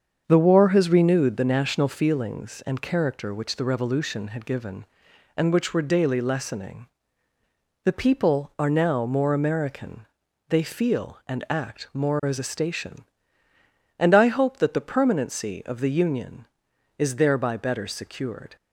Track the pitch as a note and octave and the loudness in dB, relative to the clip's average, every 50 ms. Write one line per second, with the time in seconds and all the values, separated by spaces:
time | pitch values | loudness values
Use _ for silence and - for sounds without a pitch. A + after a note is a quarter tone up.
0 | _ _ _ _ _ - E3 E3 D#3+ F3+ F#3 F#3+ G3+ G3 F#3+ G3+ F#3 E3 E3+ F3 | _ _ _ _ _ 4 4 6 8 8 8 8 8 6 4 2 4 6 4 6
1 | E3+ E3+ F3+ F3+ C#3+ B2 G#2+ G#2 C3 B2+ B2+ C3+ C#3 C3+ - - C#3+ C3 - - | 6 6 4 4 4 2 2 0 0 0 2 0 0 -2 0 0 -2 -2 0 -2
2 | D#3 D#3 D#3 C#3 A#2+ G#2 G#2 - - - - - - - C3 B2+ - - - F3 | -2 0 0 -2 -4 -6 -8 -10 -12 -14 -16 -12 -8 -6 -6 -6 -6 -4 -2 -2
3 | D#3+ C3+ - - - G#2 G2+ G#2+ A2 - - - C3 B2+ C3 B2 B2 A#2+ B2+ D3 | -2 -2 -4 -6 -10 -8 -8 -8 -8 -8 -6 -6 -2 -4 -2 -2 -2 -2 -2 -2
4 | D3+ - - A2+ G#2+ A2 G#2+ A#2 A2+ - C3 B2+ A#2 G2+ F#2+ G2+ G#2+ _ _ _ | -4 -4 -8 -8 -8 -8 -10 -12 -8 -6 -6 -6 -6 -8 -12 -12 -16 _ _ _
5 | _ _ _ _ _ _ _ - D#3+ E3 E3 F3 - - - E3+ D3+ C#3 F3 F3 | _ _ _ _ _ _ _ -2 0 2 2 0 0 0 -4 -4 0 0 0 2
6 | E3+ C#3 B2+ B2 A#2+ B2+ C3 C3 - - - G#2 F#2+ F#2 F2 G#2+ A#2+ _ _ _ | 2 2 0 0 0 -2 -4 -4 -6 -8 -8 -10 -10 -12 -14 -16 -20 _ _ _
7 | _ _ _ _ _ _ _ _ _ _ _ _ _ _ _ _ _ F#3 F3+ - | _ _ _ _ _ _ _ _ _ _ _ _ _ _ _ _ _ -2 -2 2
8 | - B3+ C4 - - E3+ C#3+ C#3+ C#3+ - _ - D3 C#3+ D3 D#3 E3 E3+ D3 B2 | 2 0 2 4 4 2 2 2 -2 -8 _ -2 0 2 2 2 2 2 0 0
9 | A#2 A#2 C3 C#3 C#3 C#3+ D3 C#3+ C#3+ D3+ D#3+ D#3+ D3+ C3+ - - - - - A#2 | -2 0 0 0 2 2 0 0 0 0 0 -2 -4 -4 -6 -10 -14 -14 -14 -18
10 | A2+ _ _ _ _ _ _ _ _ _ E3 D#3+ D#3 - - - A#3 B3 G3+ A#2+ | -20 _ _ _ _ _ _ _ _ _ 0 0 0 -2 -4 -2 0 0 0 -2
11 | F#2 - - - _ - C3 A#2+ - - D3+ D#3+ C3+ A2+ - - - - - C#3 | -2 -8 -14 -20 _ -8 -8 -8 -4 -4 -4 -4 -4 -8 -12 -18 -20 -10 -6 -4
12 | C#3+ C#3+ D3 D3 D3 C#3 C3+ B2+ C3 - - - D#3 E3+ E3+ - - - F#2+ - | -2 -2 -2 0 -2 -2 -4 -4 -6 -10 -4 -4 -4 -4 -4 -8 -10 -12 -16 -18
13 | - _ _ _ _ _ _ _ _ _ _ _ _ _ _ _ _ _ _ - | -20 _ _ _ _ _ _ _ _ _ _ _ _ _ _ _ _ _ _ 0
14 | F3 F3 F#3 G3+ A3+ A#3+ A3+ B3+ C4+ B3+ C4 _ D#3+ D3+ - C#3+ - - - B3+ | 4 6 8 8 6 6 4 2 0 0 2 _ -2 0 0 -4 -6 -2 0 2
15 | C#4 B3+ G#3 D3+ A#2+ - - - - G#2+ F#2 - - - B2 A#2 C3+ C3+ C#3 E3 | 2 2 2 0 -2 -4 -6 -8 -8 -8 -8 -10 -8 -10 -6 -4 -2 -2 2 2
16 | F3+ E3+ C#3+ B2 G2+ F2+ F2 - A#2 _ _ _ _ _ _ _ _ _ _ - | 0 0 0 -4 -6 -10 -16 -20 -20 _ _ _ _ _ _ _ _ _ _ -2
17 | D3 C#3 B2+ A#2+ D#3 D3 C#3 B2+ C3 B2 A#2 G#2+ - B2+ B2 A2+ G2+ - - - | -2 -2 2 2 2 2 4 2 0 -2 -4 -4 -4 -4 -4 -4 -6 -10 -10 -12
18 | G#2 _ - - C#3 B2 G2+ F#2+ - - - _ _ _ | -12 _ -8 -8 -8 -8 -8 -10 -14 -18 -20 _ _ _